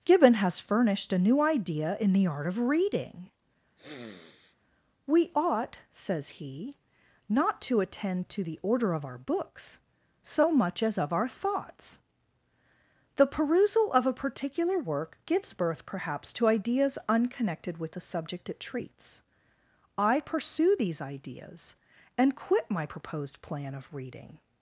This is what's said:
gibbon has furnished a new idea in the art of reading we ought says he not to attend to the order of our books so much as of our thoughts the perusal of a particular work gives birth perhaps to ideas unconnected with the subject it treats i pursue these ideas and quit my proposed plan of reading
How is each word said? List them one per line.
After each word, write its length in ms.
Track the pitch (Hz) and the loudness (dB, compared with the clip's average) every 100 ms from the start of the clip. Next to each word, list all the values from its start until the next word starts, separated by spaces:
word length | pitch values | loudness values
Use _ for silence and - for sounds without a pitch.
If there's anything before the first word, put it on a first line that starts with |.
gibbon 320 | - 359 254 | 6 8 8
has 240 | 226 196 - | 8 2 -2
furnished 540 | - 214 240 196 - | -2 2 4 2 0
a 60 | 185 | 2
new 220 | 185 277 | 4 4
idea 540 | 302 311 175 151 156 196 | 2 0 -2 -4 -4 0
in 140 | 202 | 2
the 120 | 190 | 4
art 220 | 185 143 156 | 2 -2 -4
of 100 | 190 | -2
reading 720 | 240 311 392 160 123 - 185 _ _ _ _ _ 151 143 117 92 82 - _ _ _ _ _ _ - | 0 2 0 -2 -6 -14 -20 _ _ _ _ _ -18 -14 -14 -16 -20 -20 _ _ _ _ _ _ 0
we 240 | 320 330 294 | 2 2 0
ought 420 | 339 220 247 - _ | 0 0 -4 -10 _
says 380 | - - 165 139 | -12 -4 -4 -4
he 480 | - 143 135 240 - _ _ _ _ - | -12 -12 -10 -12 -12 _ _ _ _ -2
not 320 | 226 370 - | 2 2 0
to 180 | - 240 | 0 2
attend 480 | 185 - 196 180 180 | 2 -4 -4 -2 -4
to 160 | - | -6
the 160 | 165 156 | -6 -4
order 300 | 185 247 220 | 0 2 2
of 100 | 160 | -2
our 160 | 139 123 | -4 -10
books 600 | 131 370 - - - - _ _ _ _ | -4 -2 -4 -12 -20 -20 _ _ _ _
so 300 | - - 311 | -4 2 4
much 280 | 302 180 - | 4 2 0
as 160 | 220 202 | -2 0
of 140 | 147 | 0
our 160 | 175 240 | 0 -2
thoughts 720 | - 392 403 - - - - _ _ _ _ _ _ _ _ _ _ _ - | -2 -4 -4 -6 -18 -20 -20 _ _ _ _ _ _ _ _ _ _ _ 4
the 100 | 277 | 4
perusal 640 | - 294 349 403 453 427 | 4 2 4 4 4 4
of 160 | 254 247 | 2 2
a 60 | |
particular 680 | 254 269 269 269 - 339 381 | -2 -4 -4 -6 -2 0 -2
work 400 | 190 143 160 - | -2 -4 -6 -12
gives 280 | - 359 - | -2 -2 -2
birth 320 | - 170 156 | -2 -2 -2
perhaps 460 | - 185 175 147 - | -8 -8 -6 -6 -8
to 140 | - 220 | 0 2
ideas 500 | 220 226 247 277 - - | 2 0 2 0 0 0
unconnected 680 | 226 240 - 214 165 - 165 | 2 0 0 -4 -2 -8 -6
with 160 | 160 | -8
the 80 | 180 | -8
subject 480 | - 175 160 175 - | -6 -6 -6 -8 -8
it 120 | - | -10
treats 600 | - 247 - _ - - _ _ _ _ _ _ _ - | -6 -6 -8 _ -18 -18 _ _ _ _ _ _ _ 0
i 220 | 208 269 | 2 2
pursue 560 | - 311 - - 339 403 | 0 -4 -2 2 2 4
these 220 | 190 156 | 0 -2
ideas 720 | 139 139 135 127 - 170 - - _ _ _ - | -8 -8 -10 -12 -14 -14 -14 -16 _ _ _ 2
and 200 | 269 - | 2 2
quit 340 | - 403 - | 0 0 2
my 160 | 180 | -4
proposed 560 | 151 151 - 156 143 - | -4 -10 -8 -8 -8 -12
plan 340 | - 147 139 | -10 -8 -8
of 200 | 135 - | -10 -12
reading 460 | 143 131 113 - 151 _ _ | -12 -12 -14 -18 -20 _ _